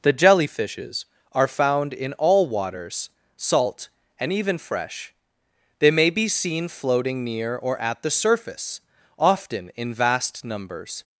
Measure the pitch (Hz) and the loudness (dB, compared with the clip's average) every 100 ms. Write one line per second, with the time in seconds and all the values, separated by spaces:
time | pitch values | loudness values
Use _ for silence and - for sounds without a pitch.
0 | 143 131 180 190 147 - 104 - - - | 2 6 8 8 4 -2 -6 -6 -10 -10
1 | - _ _ 131 135 - 139 143 147 139 | -12 _ _ 0 2 2 2 2 -2 -6
2 | 131 - 156 196 160 104 95 92 87 - | -8 -2 2 4 2 -2 -4 -6 -10 -10
3 | - _ _ _ - 151 113 - - _ | -12 _ _ _ -2 0 0 -4 -20 _
4 | _ _ 131 202 202 175 - 98 82 - | _ _ -4 -2 -2 -4 -4 -6 -6 -12
5 | - _ _ _ _ _ _ _ 151 160 | -14 _ _ _ _ _ _ _ 4 6
6 | 165 175 220 - 180 160 170 - - 123 | 2 2 -2 -2 -2 -4 -6 -6 0 0
7 | 127 131 120 113 113 123 127 127 113 117 | 0 -4 -4 -4 -4 -4 -6 -4 -4 -4
8 | 156 - 214 226 - 85 - - _ _ | -4 0 2 2 -2 -12 -12 -12 _ _
9 | _ - 165 190 - 107 90 - 120 113 | _ 2 4 4 -2 -8 -8 -8 -8 0
10 | 120 127 - - 120 107 95 85 92 - | 2 2 -2 -8 -8 -8 -8 -12 -10 -14
11 | - _ | -16 _